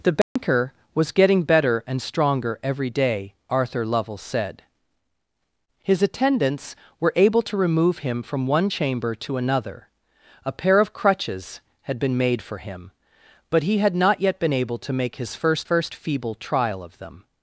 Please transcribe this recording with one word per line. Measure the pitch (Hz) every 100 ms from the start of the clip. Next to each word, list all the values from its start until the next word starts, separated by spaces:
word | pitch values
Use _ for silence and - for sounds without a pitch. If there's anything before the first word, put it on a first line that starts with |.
The | 180
banker | 151 - 247 - 127 127 _ _
was | - 160
getting | - 190 190
better | 156 160 143 113
and | - 131
stronger | - - 143 135 120 110
every | 135 139 131
day, | 127 131 107 98 _ _
Arthur | 131 123 123
Lovell | 110 117 110 101
said. | - 120 98 - _ _ _ _ _ _ _ _ _ _ _ _
His | - 185
attendants | 196 - 269 262 135 143 - - - _
were | 165
able | 175 208 226
to | 226 202
remove | 175 160 170 175
him | 139 120
from | - 135 131
one | 151 196
chamber | - 143 127 117 113
to | - 131
another; | 123 135 104 - _ _ _ _ - -
a | 135
pair | - 185 196
of | 214
crutches | - 208 190 - 95 - - _ _
had | - 123
been | 135 127
made | 127 120
for | - 101
him, | 107 90 90 _ _ _ _ _ _
but | 165
he | 156 214
had | 202 175
not | 185 208
yet | 190 185
been | 160
able | 135 120 120
to | -
make | 131 123 -
his | 120
first | - 160 160
first | - 170 160
feeble | - - 139 120 110
trial | - 139 117 95
of | 87 _
them. | 87 87 _ _